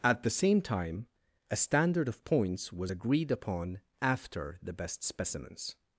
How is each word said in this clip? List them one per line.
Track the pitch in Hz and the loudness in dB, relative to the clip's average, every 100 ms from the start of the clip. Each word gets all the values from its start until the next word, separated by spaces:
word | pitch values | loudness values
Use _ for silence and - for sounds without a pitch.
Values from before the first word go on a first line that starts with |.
At | 120 120 | 4 4
the | 120 | 2
same | - 190 208 | 2 4 4
time, | - 98 82 95 117 _ _ _ _ | 2 -2 -2 -6 -8 _ _ _ _
a | |
standard | 104 - 143 170 170 131 | -2 2 4 4 2 0
of | - | -4
points | - 143 95 90 - | 2 2 4 0 -6
was | 90 92 | -4 -4
agreed | 90 110 147 151 | -2 2 2 2
upon | 120 - 90 87 92 _ _ | -2 -2 -4 -4 -8 _ _
after | 131 131 - - 73 85 | 0 0 -4 -6 -6 -8
the | 85 | -10
best | 85 85 - | -8 -8 -6
specimens. | - - 92 80 62 - - - _ | -8 -4 -4 -4 -10 -12 -12 -14 _